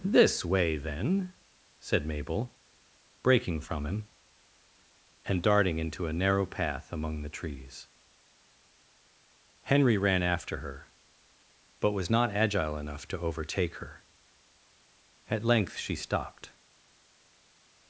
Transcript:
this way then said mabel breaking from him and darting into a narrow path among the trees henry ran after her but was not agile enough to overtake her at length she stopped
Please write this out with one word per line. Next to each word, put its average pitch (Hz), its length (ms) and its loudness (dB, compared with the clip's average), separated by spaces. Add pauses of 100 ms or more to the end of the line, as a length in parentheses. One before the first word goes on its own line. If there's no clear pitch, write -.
this 208 400 4
way 87 340 2
then 104 560 -2 (460)
said 82 260 0
mabel 78 480 -4 (720)
breaking 95 380 2
from 73 240 -6
him 104 220 -4 (1160)
and 92 180 0
darting 101 340 4
into 82 300 -4
a 80 60 -2
narrow 98 320 2
path 76 460 -6
among 78 300 -4
the 73 80 -6
trees 67 580 -10 (1800)
henry 135 340 4
ran 95 260 4
after 87 340 -2
her 69 300 -10 (920)
but 104 120 2
was 95 180 -4
not 113 220 2
agile 98 460 0
enough 73 320 -8
to 85 100 -6
overtake 82 560 -2
her - 280 -14 (1300)
at 107 160 -2
length 113 320 2
she - 180 -4
stopped - 560 -6 (1400)